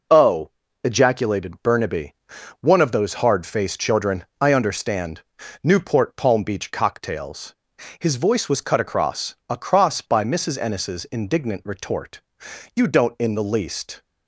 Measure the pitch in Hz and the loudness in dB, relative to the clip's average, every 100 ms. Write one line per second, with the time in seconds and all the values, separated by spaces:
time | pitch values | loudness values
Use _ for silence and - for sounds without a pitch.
0 | _ 160 127 82 78 _ _ _ 127 107 | _ 8 8 4 -6 _ _ _ -4 4
1 | 127 127 113 101 90 85 120 120 107 87 | 4 4 -2 -2 -4 -4 0 0 0 -4
2 | 73 _ _ - - - 139 185 143 110 | -8 _ _ -20 -20 -2 4 4 4 2
3 | 101 - 120 98 85 110 95 - - 110 | -2 0 2 2 0 -4 -4 -4 0 0
4 | 101 95 - _ 143 139 104 - - 98 | 0 -4 -8 _ 2 2 0 -4 -6 -4
5 | 87 80 _ _ - - 143 196 - 139 | -6 -10 _ _ -20 -4 2 2 4 2
6 | - - 127 110 104 98 - - 104 - | 2 0 2 2 0 -6 -8 -4 -4 -4
7 | - 78 71 76 - _ _ _ - - | -8 -8 -8 -12 -18 _ _ _ -20 -4
8 | 170 127 175 240 - 139 - 135 110 95 | -4 0 0 0 0 -4 0 -2 0 0
9 | 73 - - - - 120 - 190 175 - | -2 -4 -12 -14 -8 -8 2 4 4 0
10 | - 110 107 170 - 135 110 98 - 87 | 0 0 0 -2 -4 -4 -4 -4 -6 -8
11 | - 120 98 165 123 98 101 98 - 95 | -8 -6 -2 -2 -2 -6 -8 -10 -6 -6
12 | - - _ _ - - - - 226 147 | -6 -20 _ _ -20 -20 -8 -2 2 2
13 | 120 - 117 107 101 110 80 - - - | 2 0 -2 -2 -2 -2 -4 -10 -14 -18
14 | _ _ | _ _